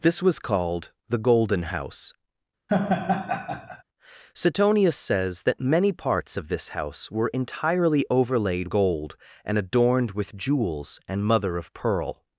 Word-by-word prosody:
This 170 +2 +3
was 185 -3 +4
called 85 -5 -2 0.2
the 120 0 0
Golden 110 -5 +3
House. 85 -4 -3 2.2
Suetonius 200 -1 +4
says 95 -2 0
that 125 - 0
many 165 +10 +3
parts - - -1
of - - -6
this - - -1
house - - -5
were 110 +1 0
entirely 155 +5 +1
overlaid 110 -9 +1
gold 90 -7 0 0.3
and 105 0 -1
adorned 120 +4 +2
with 100 +1 -6
jewels 100 - -1
and 100 +2 -2
mother 105 -5 +2
of 85 - -8
pearl. - - -3
115 Hz, 125 wpm, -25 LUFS, 95-140 Hz, 2.2 s, was